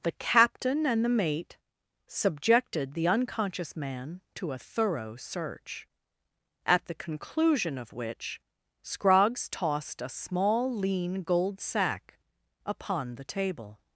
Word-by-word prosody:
The 170 - 0
Captain 255 +5 +4
and 230 -3 +2
the - - +2
mate 175 -9 0 0.5
subjected 175 - +2
the 165 +1 0
unconscious 200 - 0
man 140 +3 -7
to 170 -6 -4
a 130 - -5
thorough 130 - -2
search, 125 - -8 0.8
at 180 0 +5
the 170 - -7
conclusion 175 - 0
of 120 -3 -10
which 115 -1 -6 0.4
Scroggs 200 +5 +4
tossed 150 -7 -3
a 125 - -5
small 210 - 0
lean 190 -3 -1
gold 185 +3 0
sack - - -1 0.5
upon 170 - -4
the 135 - -12
table. 135 - -5
180 Hz, 120 wpm, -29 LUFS, 145-215 Hz, 0.8 s, at